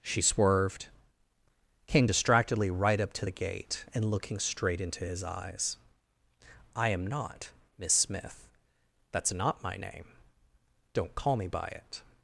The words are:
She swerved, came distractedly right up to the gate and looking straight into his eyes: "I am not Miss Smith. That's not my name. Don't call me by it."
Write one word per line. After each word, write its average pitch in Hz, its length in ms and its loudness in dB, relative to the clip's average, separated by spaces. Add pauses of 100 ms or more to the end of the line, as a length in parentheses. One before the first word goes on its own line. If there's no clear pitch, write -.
She - 200 -2
swerved, 95 640 4 (1000)
came 131 200 6
distractedly 117 680 4
right 101 300 4
up 101 120 -2
to - 120 -6
the 101 80 -4
gate - 540 -6 (100)
and 110 160 2
looking 104 280 -4
straight 90 420 -2
into 87 240 -6
his 92 180 -6
eyes: 90 540 -6 (1000)
"I 113 140 0
am 92 180 0
not 123 440 -6 (280)
Miss 90 140 0
Smith. - 580 -2 (600)
That's - 220 -2
not 98 300 -2
my 92 140 -6
name. 98 320 -12 (840)
Don't 90 220 -4
call 139 200 0
me 101 120 -2
by 85 200 -6
it." - 340 -14 (220)